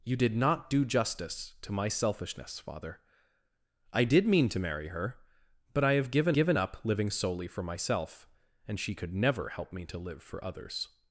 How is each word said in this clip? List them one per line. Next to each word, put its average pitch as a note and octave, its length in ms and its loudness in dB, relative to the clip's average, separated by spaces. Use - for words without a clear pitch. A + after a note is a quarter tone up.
"You B2 120 -2
did A#2 200 2
not C#3+ 340 2
do C#3 140 4
justice A#2 760 -2
to - 100 -8
my G2+ 160 0
selfishness, - 720 -4
father. D#2 420 -12
I B2 100 4
did C#3+ 220 6
mean F3+ 240 6
to F#2+ 100 0
marry D#2 280 -4
her, F2 340 -4
but C#3 100 2
I C#3 100 4
have C3+ 180 2
given D3+ 240 4
given D#3 240 4
up F#2+ 280 -2
living G#2 260 2
solely F2+ 380 -2
for - 160 -6
myself, F2+ 640 -4
and G#2 120 -4
she G#2 160 -4
could F2 180 -8
never A2+ 360 0
help - 240 -10
me F2 120 -10
to - 120 -12
live F2 240 -10
for - 220 -12
others. - 460 -10